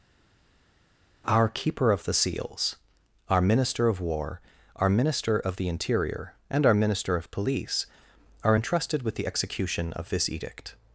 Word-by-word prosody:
"Our 110 +1 +5
Keeper 130 -1 +1
of 100 - 0
the - - -3
Seals, - - +1 0.5
Our 95 -1 +4
Minister 120 +4 +3
of 105 -5 +1
War, 80 -4 -4 0.3
Our 95 0 +2
Minister 115 -1 +2
of 95 -1 -3
the 95 -1 -3
Interior, 85 -1 -2 0.2
and 145 0 +3
Our 110 - +7
Minister 105 -3 +1
of 85 -1 -6
Police, 130 +7 -1 0.6
are 110 0 +5
entrusted 150 +5 +1
with 110 -2 -3
the - - -3
execution 85 -1 -2
of - - -9
this - - +1
edict. - - -10
110 Hz, 150 wpm, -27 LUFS, 95-125 Hz, 0.6 s, Our